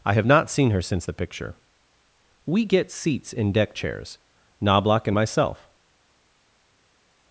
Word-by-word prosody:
I 100 Hz, -, +1 dB
have 110 Hz, -1 st, +2 dB
not 145 Hz, +7 st, +5 dB
seen 135 Hz, -5 st, +2 dB
her 95 Hz, -3 st, 0 dB
since 90 Hz, 0 st, -4 dB
the -, -, -8 dB
picture. -, -, -9 dB, 0.9 s
We 210 Hz, +10 st, 0 dB
get 190 Hz, -3 st, +1 dB
seats 160 Hz, -8 st, -4 dB
in 105 Hz, -3 st, -1 dB
deck 105 Hz, 0 st, 0 dB
chairs. -, -, -8 dB, 0.4 s
Knobloch 100 Hz, +3 st, +3 dB
and 105 Hz, -1 st, 0 dB
myself. 110 Hz, +1 st, -1 dB
110 Hz, 140 wpm, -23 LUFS, 100-145 Hz, 0.9 s, not